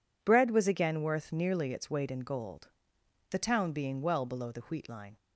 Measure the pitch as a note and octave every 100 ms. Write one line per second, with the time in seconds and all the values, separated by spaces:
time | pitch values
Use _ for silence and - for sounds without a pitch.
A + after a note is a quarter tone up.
0 | _ _ - A#3 B3+ A3 G3 F#3 E3 D#3+
1 | D3+ D#3 - D#3+ F3+ F#3 C#3 B2 - D3+
2 | C3+ C3 B2+ C3+ G#2+ D#2 - _ _ _
3 | _ _ _ F#3+ - A#3 F3+ D3 C#3 C3+
4 | D#3 D#3+ B2+ B2+ A#2+ A#2 - D#3+ - A2+
5 | G2+ G#2+ _